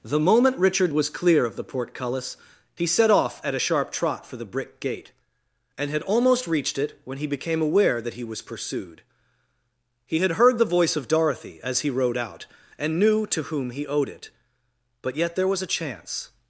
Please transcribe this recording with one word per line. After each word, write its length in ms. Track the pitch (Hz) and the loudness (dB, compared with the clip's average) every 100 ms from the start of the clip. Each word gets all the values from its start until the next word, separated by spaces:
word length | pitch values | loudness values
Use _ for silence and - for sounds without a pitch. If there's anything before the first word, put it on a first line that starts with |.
The 160 | 110 147 | -2 0
moment 380 | 160 233 254 254 | 4 6 4 2
Richard 360 | 185 185 180 | 0 2 0
was 180 | 147 147 | 0 -2
clear 340 | - 175 160 | 0 4 4
of 120 | 120 117 | 2 -4
the 80 | |
portcullis, 720 | 110 131 120 - 123 131 - - - _ _ | -6 -6 -6 -6 -6 -6 -8 -14 -20 _ _
he 120 | - 170 | -4 -2
set 240 | - 220 | 4 6
off 340 | 196 127 - | 6 4 -4
at 100 | 151 | -4
a 60 | 131 | -2
sharp 320 | - 156 135 | 0 0 -2
trot 380 | - 165 120 - | -2 -2 -2 -10
for 80 | 120 | -12
the 100 | 107 | -6
brick 320 | 123 127 _ | -6 -8 _
gate, 320 | 135 104 - _ _ _ _ _ _ - | -6 -6 -10 _ _ _ _ _ _ -8
and 140 | 143 | -4
had 140 | 151 | -4
almost 420 | - 220 254 247 - | 0 4 4 2 2
reached 320 | 160 135 - | -2 0 -4
it 220 | 143 - | -4 -6
when 140 | - 139 | -12 -6
he 80 | 147 | -4
became 360 | 139 165 160 | -4 -2 0
aware 380 | 156 185 190 120 | 2 4 2 2
that 140 | 113 | -4
he 80 | 110 | -8
was 180 | 113 110 | -8 -8
pursued. 600 | - 113 - 131 92 82 _ _ _ _ _ _ _ _ _ _ _ | -10 -10 -6 -6 -8 -16 _ _ _ _ _ _ _ _ _ _ _
He 140 | 160 | 0
had 120 | 185 | 0
heard 280 | 165 247 220 | 4 4 6
the 160 | 208 175 | 2 4
voice 200 | 165 151 | 2 0
of 120 | 123 | 0
Dorothy 520 | 156 160 123 104 82 | 2 2 -2 -8 -8
as 160 | 123 127 | -4 -2
he 100 | 143 | -2
rode 280 | 127 123 120 | 0 0 0
out, 280 | 113 85 - - _ - | -6 -10 -18 -20 _ -8
and 220 | 151 160 | -4 2
knew 260 | 214 214 214 | 2 2 0
to 160 | - | -4
whom 280 | 143 151 127 | -4 -4 -4
he 160 | 123 143 | -6 -2
owed 200 | 147 123 | 0 0
it. 220 | 85 - _ _ _ _ _ _ _ | -6 -18 _ _ _ _ _ _ _
But 140 | 127 139 | -6 -2
yet 180 | 170 | -2
there 140 | 170 190 | 0 0
was 160 | 190 | 0
a 40 | 185 | -4
chance. 600 | - 160 92 - - - _ | -4 -6 -8 -10 -12 -12 _